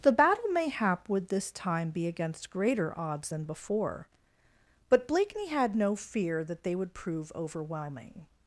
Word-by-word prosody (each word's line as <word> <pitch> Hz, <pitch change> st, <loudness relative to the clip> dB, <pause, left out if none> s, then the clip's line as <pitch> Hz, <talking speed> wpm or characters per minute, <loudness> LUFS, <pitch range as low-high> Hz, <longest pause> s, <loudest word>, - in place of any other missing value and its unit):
The 275 Hz, -, +10 dB
battle 385 Hz, -, +6 dB
mayhap 230 Hz, -, +1 dB
would 195 Hz, -2 st, 0 dB
this 195 Hz, 0 st, -1 dB
time 165 Hz, -3 st, -2 dB
be 170 Hz, +1 st, -2 dB
against 165 Hz, -2 st, -4 dB
greater 195 Hz, -3 st, +1 dB
odds 155 Hz, -2 st, -4 dB
than 155 Hz, -1 st, -5 dB
before, 195 Hz, +6 st, -3 dB, 0.8 s
but 250 Hz, 0 st, +7 dB
Blakeney 405 Hz, +5 st, +1 dB
had 260 Hz, -8 st, +2 dB
no 205 Hz, -1 st, +3 dB
fear 170 Hz, -6 st, -2 dB
that 170 Hz, +1 st, -8 dB
they 180 Hz, -1 st, -1 dB
would 185 Hz, -1 st, -4 dB
prove 160 Hz, -3 st, -6 dB
overwhelming. 160 Hz, -, -8 dB
185 Hz, 155 wpm, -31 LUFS, 160-235 Hz, 0.8 s, The